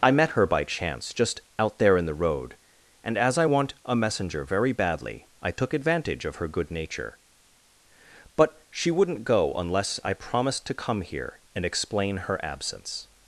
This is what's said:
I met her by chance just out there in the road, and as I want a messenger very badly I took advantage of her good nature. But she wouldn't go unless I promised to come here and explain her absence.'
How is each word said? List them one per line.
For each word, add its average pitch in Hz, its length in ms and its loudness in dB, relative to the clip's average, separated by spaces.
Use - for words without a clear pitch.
I 131 80 8
met 156 200 4
her 101 160 4
by 76 160 2
chance 73 500 -6
just - 280 0
out 107 180 0
there 101 180 8
in 87 100 2
the 78 100 -4
road, 73 400 -2
and 110 140 -2
as 127 200 2
I 165 80 4
want 139 320 2
a 123 120 0
messenger 92 480 -2
very 110 280 0
badly 73 540 -2
I 90 80 -2
took - 220 -2
advantage 147 520 0
of 76 120 -6
her 85 100 -4
good 80 240 -4
nature. 80 480 -8
But - 340 4
she - 220 -2
wouldn't 165 320 0
go 90 300 2
unless 90 500 -2
I 98 80 -2
promised 127 540 -2
to - 80 -4
come 110 260 -2
here 71 400 -8
and 90 100 -4
explain 98 520 -2
her 92 280 -4
absence.' - 640 -10